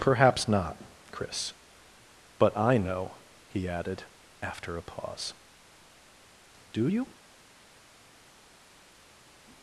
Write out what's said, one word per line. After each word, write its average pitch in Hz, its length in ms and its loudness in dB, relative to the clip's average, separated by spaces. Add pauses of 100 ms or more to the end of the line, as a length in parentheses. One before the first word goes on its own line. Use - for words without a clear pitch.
"Perhaps 131 460 6
not," 95 340 0 (300)
Chris. - 420 -8 (840)
"But 104 180 6
I 117 220 4
know," 92 380 -4 (300)
he 92 220 -4
added, 87 360 -6 (360)
after 90 340 -10
a 85 60 -8
pause. - 540 -12 (1400)
"Do 110 140 0
you? 220 240 -2 (2500)